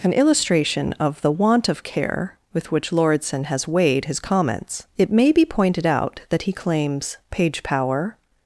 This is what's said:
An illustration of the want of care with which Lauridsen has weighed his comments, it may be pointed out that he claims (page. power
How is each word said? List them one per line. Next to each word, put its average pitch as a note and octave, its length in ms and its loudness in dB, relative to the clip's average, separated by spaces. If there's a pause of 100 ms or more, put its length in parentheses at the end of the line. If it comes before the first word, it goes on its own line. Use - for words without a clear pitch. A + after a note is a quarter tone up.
An - 100 2
illustration E3+ 800 2
of D3 280 -2
the D3 100 2
want G#3+ 380 2
of E3 140 -4
care - 540 -4 (160)
with - 180 -6
which D#3 200 -2
Lauridsen D3+ 540 0
has D3 220 -4
weighed D#3 380 2
his D3 140 -6
comments, - 680 -2 (100)
it G3+ 140 2
may A#3+ 200 4
be D#4+ 140 4
pointed F#3 400 0
out C#3+ 440 0
that E3+ 140 -2
he G3 80 -4
claims D3 680 -4 (120)
(page. E3 320 -2
power C3+ 560 -2 (280)